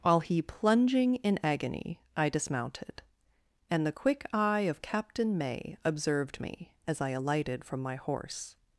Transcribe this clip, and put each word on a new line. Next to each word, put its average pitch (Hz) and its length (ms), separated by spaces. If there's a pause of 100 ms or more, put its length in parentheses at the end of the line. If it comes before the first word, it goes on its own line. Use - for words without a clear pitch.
While 170 200
he 165 200
plunging 254 720
in 208 280
agony - 580 (160)
I 151 120
dismounted, - 720 (680)
and 165 160
the 151 60
quick 277 420
eye 208 300
of 170 200
Captain 220 560
May 147 460
observed 147 560
me - 360 (120)
as 156 140
I 135 80
alighted 131 540
from 131 180
my 131 140
horse. - 600 (240)